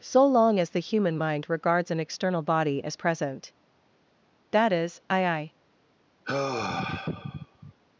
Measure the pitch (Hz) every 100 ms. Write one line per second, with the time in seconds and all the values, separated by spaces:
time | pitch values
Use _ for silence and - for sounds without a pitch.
0 | - 254 277 254 226 202 170 185 - 220
1 | 190 160 156 151 147 160 175 175 170 160
2 | 160 - 185 180 151 160 156 139 147 -
3 | 175 165 147 135 - _ _ _ _ _
4 | _ _ _ _ _ 208 226 175 170 -
5 | _ 190 180 160 156 _ _ _ _ _
6 | _ _ - 135 135 123 98 87 - 95
7 | - - - - - _ - _ _